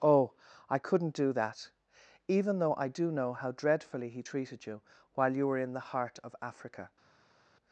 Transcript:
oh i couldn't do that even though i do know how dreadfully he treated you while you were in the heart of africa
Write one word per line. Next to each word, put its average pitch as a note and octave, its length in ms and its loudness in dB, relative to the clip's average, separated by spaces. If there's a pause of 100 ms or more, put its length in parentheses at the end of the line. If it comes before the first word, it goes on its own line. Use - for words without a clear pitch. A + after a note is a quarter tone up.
oh C#3+ 300 6 (340)
i C3+ 120 0
couldn't E3+ 340 0
do C#3 200 2
that A2 360 -4 (580)
even F#3+ 300 2
though D#3+ 160 2
i C#3 140 -2
do E3+ 240 -2
know C3 220 0
how B2+ 180 -6
dreadfully D3 580 0
he A#2+ 140 -10
treated C3 440 -6
you G#2+ 160 -10 (340)
while C3 200 2
you C#3 140 2
were C3 100 0
in B2+ 140 -2
the B2+ 180 -8
heart B2 320 -6
of B2 180 -16
africa A#2 500 -12 (800)